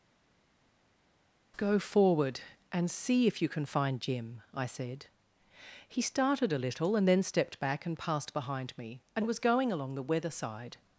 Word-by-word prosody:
"Go 205 -1 +3
forward 170 - +4 0.3
and 175 -1 0
see 250 +1 +4
if 185 - -4
you 165 - +3
can 155 -1 -4
find 140 -3 -1
Jim," 120 -3 -5
I 130 -2 -3
said. 130 +2 -8 0.8
He 250 - -3
started 265 0 +2
a 145 - +1
little, 160 - 0
and 195 -3 +4
then 185 +1 +7
stepped - - -1
back 140 +4 -2
and 165 -2 -4
passed 155 -4 -3
behind 135 -3 -5
me, 120 +1 -12
and 220 -1 +1
was 230 0 -1
going 245 +1 +3
along 135 -7 -4
the 135 - -5
weather 160 +4 -1
side. 115 -3 -7
155 Hz, 165 wpm, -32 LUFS, 130-205 Hz, 0.8 s, then